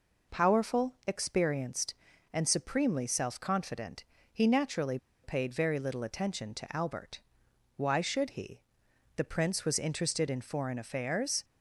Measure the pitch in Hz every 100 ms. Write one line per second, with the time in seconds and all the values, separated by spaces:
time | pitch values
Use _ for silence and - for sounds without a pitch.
0 | _ _ _ - 175 220 214 240 254 -
1 | - - - 185 170 143 127 - - -
2 | - - _ 160 156 170 - 262 285 147
3 | 123 - 123 - - 190 - - 107 -
4 | - _ _ - 220 262 285 - 139 131
5 | _ _ - 143 127 127 160 147 135 127
6 | 113 - 196 - 107 110 - 151 170 -
7 | - - _ _ _ _ _ - 139 143
8 | 175 269 277 - - - _ _ _ _
9 | _ - 151 - 165 - 160 - 156 147
10 | 165 - 151 127 - 147 131 123 113 135
11 | 123 175 277 - - _